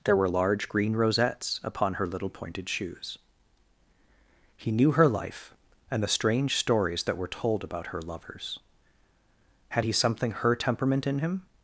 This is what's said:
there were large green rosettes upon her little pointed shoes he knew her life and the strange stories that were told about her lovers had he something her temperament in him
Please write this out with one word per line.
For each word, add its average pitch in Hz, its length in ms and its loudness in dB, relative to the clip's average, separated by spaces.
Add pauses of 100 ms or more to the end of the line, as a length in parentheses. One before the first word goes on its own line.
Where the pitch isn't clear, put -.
there 104 120 4
were 95 140 4
large 92 400 2
green 107 280 0
rosettes 113 680 0
upon 95 320 0
her 95 120 -2
little 92 220 -4
pointed 92 400 -10
shoes - 480 -8 (1400)
he - 160 -4
knew 127 220 4
her 151 160 6
life - 460 -4 (360)
and 117 120 0
the 101 40 0
strange 123 500 2
stories 95 480 0
that 87 120 -2
were 90 100 -4
told 110 380 -2
about 87 240 -10
her 85 120 -6
lovers - 580 -12 (1120)
had 117 140 0
he 113 80 0
something 113 400 0
her 120 240 2
temperament 135 520 0
in 139 120 0
him 175 240 -4 (200)